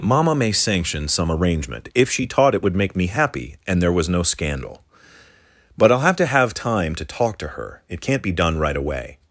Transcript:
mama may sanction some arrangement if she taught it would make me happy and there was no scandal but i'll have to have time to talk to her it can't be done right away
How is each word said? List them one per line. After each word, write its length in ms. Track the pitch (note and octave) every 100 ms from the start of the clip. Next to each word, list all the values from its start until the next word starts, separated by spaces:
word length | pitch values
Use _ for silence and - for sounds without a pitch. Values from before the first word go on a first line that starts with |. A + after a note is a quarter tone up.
mama 300 | F#2 C#3 D#3+
may 180 | D3+ A2+
sanction 560 | G#2 - F#2+ D#2+ D#2 D2+
some 240 | - E2
arrangement 560 | D#2+ F2+ E2 C#2 A1+ -
if 160 | B2 B2+
she 160 | -
taught 300 | B2 - C#3
it 80 | G2+
would 120 | G2
make 200 | F#2 G2
me 100 | F#2
happy 520 | F2 A#2 D3+ - B1 - -
and 120 | F2+
there 120 | F2
was 180 | F2 E2+
no 140 | F2+
scandal 600 | E2+ - D2+ C#2 B1 - _ _ - - - _ _ _ _ -
but 140 | A2
i'll 80 | B2
have 160 | D#3+
to 100 | F#3
have 320 | D#3+ C3+ B2
time 420 | - A#2+ A2 D#2+ D#2+
to 80 |
talk 340 | D#2+ - A#2 G#2
to 80 | E2
her 320 | - G#1+ - _
it 100 | F2+
can't 220 | - C3+
be 100 | G2
done 280 | F2 E2+ D#2+
right 180 | D2+ C#2+
away 400 | C#2+ C2+ A#1+ - _